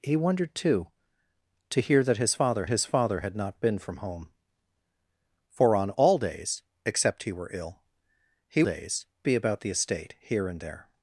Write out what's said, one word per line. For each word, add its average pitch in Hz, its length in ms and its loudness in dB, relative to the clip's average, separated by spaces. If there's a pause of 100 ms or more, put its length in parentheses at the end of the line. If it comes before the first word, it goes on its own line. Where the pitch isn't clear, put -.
He 143 120 2
wondered, 175 400 0
too, 101 340 2 (800)
to 135 120 2
hear 139 220 4
that 123 140 2
his 113 180 0
father 113 340 0
his 113 180 0
father 110 360 0
had 95 140 -6
not 98 260 -6
been 107 180 0
from - 200 -10
home; 85 320 -10 (1200)
for 117 260 4
on 98 160 0
all 160 280 4
days, 80 440 -6 (220)
except - 380 0
he 104 100 -6
were 87 200 -10
ill, 87 300 -10 (640)
he 156 140 2
days 82 440 -4 (160)
be 127 140 2
about 110 240 -2
the 101 100 -4
estate, - 480 -6
here 101 300 -4
and 85 120 -8
there. 80 280 -12 (140)